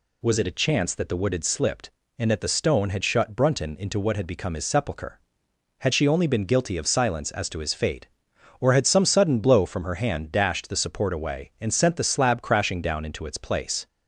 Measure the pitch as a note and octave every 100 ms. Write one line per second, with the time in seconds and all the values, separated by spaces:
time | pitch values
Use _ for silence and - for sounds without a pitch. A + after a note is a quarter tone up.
0 | _ _ A#2 G#2+ F#2 - - C#3 F2 -
1 | F2+ F2+ G2 F2 - - B2+ - - _
2 | _ - A2+ G#2+ - - D#3+ C3 G2 F#2+
3 | - A#2+ A2 G#2 D3 D3 D#2 D2+ G2 G#2
4 | G#2 G#2 F2+ F2 F#2 D#2+ - D3 - -
5 | - - _ _ _ _ _ _ C3+ -
6 | C#3+ E3 E3 A#2 F#2+ B2+ B2+ E2+ D2+ -
7 | A#2+ D#2+ D2 - F#2 D#2+ D2+ - G2+ C#2
8 | - _ _ _ - - B2+ C3 B2 F#3+
9 | F#3 - F#3 A#2+ A2 A#2+ F2 F#2+ F2 F2
10 | A#2+ D#2 D#2 G#2 G2 E2 - G2 - -
11 | G2+ E2 D#2 C2+ C2+ _ A2 - E3+ E3+
12 | - - B2+ A#2+ - G#2+ G2+ F2+ E2 D#2
13 | D#2 - D#2 - - E2 - - - _